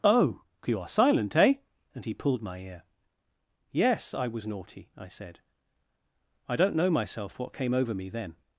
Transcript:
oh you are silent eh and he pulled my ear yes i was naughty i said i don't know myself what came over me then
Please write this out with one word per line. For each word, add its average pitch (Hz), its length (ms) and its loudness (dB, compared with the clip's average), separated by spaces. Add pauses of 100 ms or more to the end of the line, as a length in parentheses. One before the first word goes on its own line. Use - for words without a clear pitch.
oh 202 400 4 (220)
you 110 140 0
are 87 80 -10
silent 190 480 2
eh 214 200 6 (380)
and 110 120 -10
he 110 100 -4
pulled 131 280 -2
my 92 180 -8
ear 92 240 -12 (880)
yes 214 420 0
i 131 140 -2
was 110 200 -6
naughty 101 480 -10
i 98 120 -12
said 90 320 -14 (1080)
i 123 80 -2
don't 165 200 2
know 175 140 2
myself 110 480 -2
what - 160 -8
came 123 200 -2
over 123 200 0
me 95 160 -6
then 95 260 -8 (220)